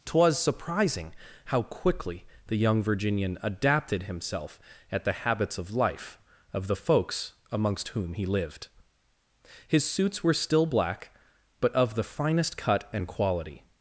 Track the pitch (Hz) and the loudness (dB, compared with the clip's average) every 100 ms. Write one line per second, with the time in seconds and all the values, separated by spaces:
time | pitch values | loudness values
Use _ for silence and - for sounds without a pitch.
0 | - 160 170 151 - 131 - 175 196 98 | 2 4 6 4 0 -2 -4 0 0 0
1 | 82 - - - - 127 110 - 180 - | -8 -14 -20 -20 -2 -2 -2 -2 0 0
2 | 90 87 - - - 107 110 110 104 101 | -6 -8 -14 -20 -4 2 4 4 2 0
3 | 104 101 95 90 107 95 139 151 - 95 | 0 0 -2 -2 -4 0 2 2 0 -4
4 | 95 87 - 90 76 - - - _ 98 | -4 -8 -6 -8 -8 -16 -20 -20 _ -2
5 | - 92 117 107 101 - 90 113 113 71 | -2 -2 -2 0 -2 -4 -6 0 0 -2
6 | - - _ _ _ 98 95 98 - 143 | -14 -18 _ _ _ -6 -2 -2 4 2
7 | 90 - - _ _ 110 107 98 - 110 | 2 -6 -10 _ _ -2 0 -2 -4 -6
8 | 85 87 95 98 80 - - _ _ _ | -4 -4 -2 -2 -2 -10 -20 _ _ _
9 | _ _ _ _ - - - 156 - - | _ _ _ _ -20 -20 0 0 2 0
10 | 196 - 165 156 - 156 160 123 87 - | 0 2 0 0 2 2 4 2 0 -4
11 | - _ _ _ _ _ 123 127 123 110 | -12 _ _ _ _ _ 2 4 2 0
12 | 107 - 151 165 160 - - 101 - 107 | -4 -4 0 2 0 -2 2 2 0 -6
13 | 90 - 98 90 78 73 _ _ | -6 -2 0 0 -4 -14 _ _